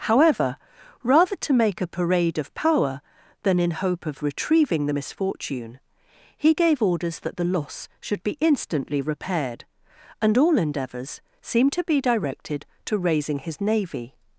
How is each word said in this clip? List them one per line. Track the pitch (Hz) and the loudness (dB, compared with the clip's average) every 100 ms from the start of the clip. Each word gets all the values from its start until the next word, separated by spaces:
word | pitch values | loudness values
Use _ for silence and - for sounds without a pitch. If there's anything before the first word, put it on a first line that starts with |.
However, | - 233 320 254 135 131 _ - - - | 2 4 4 4 -2 -4 _ -20 -20 -6
rather | 226 285 370 | 2 4 4
to | 359 - | -2 0
make | 247 226 180 | 2 2 0
a | |
parade | 180 - 175 180 170 156 | -6 -2 0 2 2 0
of | - | -6
power, | - 320 302 143 135 _ _ _ _ | -2 0 2 0 -4 _ _ _ _
than | 202 180 | 0 2
in | 175 | 0
hope | 160 190 180 160 | 0 -2 -2 -6
of | 139 | -4
retrieving | 143 - - 330 302 156 147 | -4 -4 0 2 2 0 0
the | |
misfortune, | 143 - - 190 - - 131 113 123 _ _ _ _ _ _ | -2 -6 -6 -6 -4 -8 -8 -8 -16 _ _ _ _ _ _
he | 311 | 2
gave | 320 339 302 | 4 2 2
orders | 196 170 170 165 | 2 2 -2 -4
that | - - | -8 -2
the | |
loss | 175 180 143 - - _ | 0 0 -4 -12 -16 _
should | - 202 | -6 -4
be | 208 - | -4 0
instantly | 320 285 - 147 - 147 | 2 2 0 -4 -2 -2
repaired, | 139 151 - 175 131 117 - _ _ _ - - | -2 -6 -2 -2 -2 -6 -16 _ _ _ -20 -2
and | 214 214 | 2 4
all | 320 285 | 4 4
endeavours | 156 143 131 123 131 - _ _ | 0 -2 -6 -8 -10 -14 _ _
seemed | - 233 269 | -2 2 2
to | - | 0
be | 339 294 | 0 0
directed | 254 233 147 - - 147 - _ - | 2 0 -2 -6 -6 -6 -6 _ -4
to | 208 | -2
raising | 175 156 147 143 | 0 0 -2 -4
his | 170 151 | -6 -4
navy. | 202 220 185 131 120 _ _ | -2 -2 -2 -8 -10 _ _